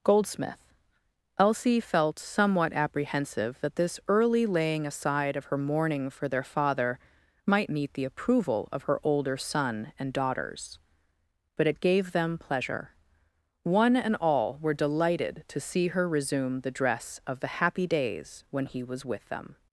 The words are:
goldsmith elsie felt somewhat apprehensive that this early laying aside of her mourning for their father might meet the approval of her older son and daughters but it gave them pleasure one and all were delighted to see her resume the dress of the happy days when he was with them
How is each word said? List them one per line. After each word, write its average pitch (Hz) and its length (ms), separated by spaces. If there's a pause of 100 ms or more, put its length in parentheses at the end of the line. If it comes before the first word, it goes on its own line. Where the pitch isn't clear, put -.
goldsmith - 680 (640)
elsie 220 420
felt 156 380
somewhat 190 560
apprehensive 143 880
that 147 140
this 175 320
early 233 400
laying 160 400
aside 143 480
of 139 100
her 139 140
mourning 143 500
for 143 180
their 131 160
father 135 540 (480)
might 202 240
meet 147 240
the 139 100
approval 131 680
of 139 100
her 143 220
older 143 320
son 123 600
and 135 160
daughters 131 680 (760)
but 156 120
it 151 120
gave 185 320
them 165 260
pleasure - 600 (680)
one 220 320
and 220 220
all 143 440
were 156 120
delighted 156 760
to - 140
see 180 260
her 175 220
resume 135 500
the 131 140
dress - 520
of 131 140
the - 220
happy 175 260
days 120 640
when 135 160
he 127 160
was 127 220
with 113 240
them - 260 (180)